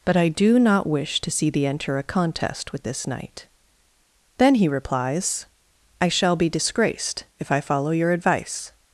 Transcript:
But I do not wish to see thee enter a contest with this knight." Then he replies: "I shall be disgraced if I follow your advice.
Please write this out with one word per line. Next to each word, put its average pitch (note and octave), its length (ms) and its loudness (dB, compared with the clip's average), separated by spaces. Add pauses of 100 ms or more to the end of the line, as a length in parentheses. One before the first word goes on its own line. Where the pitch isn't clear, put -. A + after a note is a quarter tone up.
But F3+ 140 2
I E3+ 120 4
do G#3 280 4
not G#3+ 300 4
wish D3+ 340 -2
to E3 100 -6
see D#3 180 0
thee C#3+ 180 0
enter C#3 300 -2
a C#3 60 -4
contest - 680 -4
with C3+ 140 -10
this - 220 -6
knight." - 400 -10 (920)
Then C4+ 160 6
he G3 140 4
replies: C3+ 760 -2 (560)
"I F3+ 80 2
shall F3 280 2
be E3+ 120 2
disgraced - 760 -2 (140)
if - 140 -6
I C#3 80 2
follow D3 300 -2
your E3 220 2
advice. - 600 -2 (220)